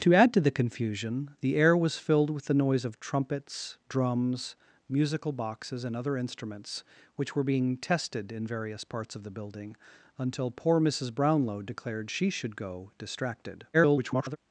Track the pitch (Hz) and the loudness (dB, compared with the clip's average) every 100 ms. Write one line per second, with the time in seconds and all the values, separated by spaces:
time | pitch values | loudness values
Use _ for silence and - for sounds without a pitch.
0 | 180 180 240 208 143 - 120 - 113 101 | 8 8 8 6 4 2 -2 0 -4 -2
1 | 113 123 143 - 131 151 160 170 165 - | -4 -4 -6 -4 -2 4 6 6 2 -2
2 | - 151 151 151 - 143 139 135 120 - | 2 2 2 -2 2 2 4 2 -2 -10
3 | - 139 135 143 - - - - _ 135 | -4 -2 -2 -6 -8 -12 -12 -16 _ 0
4 | 127 120 123 123 - - _ _ - 135 | 0 0 0 -2 -8 -14 _ _ -4 0
5 | 151 151 156 131 110 110 - 123 123 117 | 0 -2 -4 -4 -6 -8 -10 -6 -4 -4
6 | 131 131 123 - 110 104 101 - _ - | -2 -2 -4 -6 -10 -10 -12 -14 _ -20
7 | _ - 139 147 135 135 127 127 - 175 | _ -6 -4 -2 0 2 2 -2 -2 -2
8 | - 117 101 113 110 117 110 104 - 117 | -2 -8 -8 -8 -6 -6 -6 -10 -10 -10
9 | 110 113 104 101 104 104 104 110 - - | -8 -12 -12 -12 -12 -12 -14 -16 -20 -20
10 | _ - 127 - 127 - 165 165 156 - | _ -6 -4 -2 -6 -2 2 4 4 0
11 | 127 117 143 156 123 101 101 120 123 110 | -6 0 2 4 0 -4 -8 -8 -8 -8
12 | 107 - 190 - 120 104 98 90 98 _ | -6 -2 -2 -2 -8 -6 -8 -8 -12 _
13 | 104 - 127 113 - 87 - 160 165 143 | -12 -6 -6 -6 -12 -14 0 4 6 4
14 | 120 131 135 139 _ | 2 -2 -4 -12 _